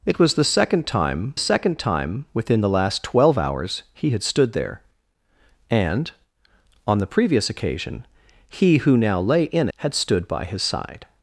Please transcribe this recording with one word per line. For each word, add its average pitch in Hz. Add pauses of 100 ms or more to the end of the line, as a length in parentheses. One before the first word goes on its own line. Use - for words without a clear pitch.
It 185
was 170
the 151
second 190
time 87
second -
time 87
within 113
the 101
last 98
twelve 139
hours 71 (100)
he -
had 110
stood 131
there; - (880)
and, 107 (760)
on 104
the 98
previous 175
occasion, - (440)
he 170
who 131
now 104
lay 147
in 165
had 147
stood 90
by -
his 90
side. - (160)